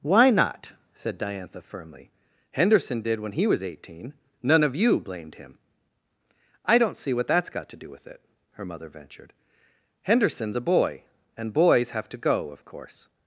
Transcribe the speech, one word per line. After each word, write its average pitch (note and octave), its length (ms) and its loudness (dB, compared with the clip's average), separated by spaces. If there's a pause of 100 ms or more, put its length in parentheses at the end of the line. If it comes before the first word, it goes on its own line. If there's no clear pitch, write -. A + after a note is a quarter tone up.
"Why G#3+ 280 4
not?" C3+ 440 0 (200)
said G2+ 240 -6
Diantha F#2+ 440 -8
firmly. D#2+ 500 -14 (400)
"Henderson D#3 500 2
did A2 180 -2
when G#2 140 -6
he D#3+ 120 0
was D#3 160 0
eighteen. F2+ 520 -10 (280)
None D3+ 220 4
of C3 120 -2
you F#3+ 240 2
blamed F2 360 -10
him." C2 220 -18 (1080)
"I A3+ 120 6
don't G#3+ 180 2
see - 180 -2
what B2 140 0
that's E3+ 220 2
got D#2+ 200 -8
to E2+ 60 -14
do D#2+ 140 -14
with - 180 -16
it," - 140 -16 (300)
her G#2 140 -10
mother E2 220 -8
ventured. D2 460 -18 (680)
"Henderson's C#3+ 540 0
a B2 60 0
boy, A#2+ 420 2 (320)
and A2+ 160 -6
boys C3+ 400 4
have A2 180 -6
to A#2+ 80 -10
go, G2 340 0
of - 140 -18
course. - 420 -16 (180)